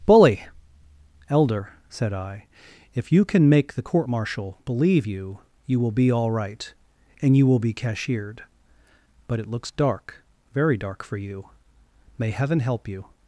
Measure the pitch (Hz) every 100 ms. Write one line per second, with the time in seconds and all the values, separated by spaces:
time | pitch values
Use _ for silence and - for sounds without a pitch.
0 | - 226 160 98 - - _ _ _ _
1 | _ _ _ 143 143 104 101 - _ -
2 | 110 98 95 101 _ _ - - _ -
3 | - 175 202 196 143 147 139 - - 175
4 | 123 117 107 - 98 - - 120 170 175
5 | 107 95 95 95 _ _ - 127 120 107
6 | 127 117 113 113 101 110 - _ _ _
7 | _ _ 143 135 131 127 113 107 120 107
8 | - 117 104 113 - _ _ _ _ _
9 | _ _ - 113 107 117 - - 143 98
10 | - - _ _ _ 139 160 113 98 95
11 | - 104 98 98 - _ _ _ _ _
12 | _ - 110 104 139 165 123 117 - 95
13 | - _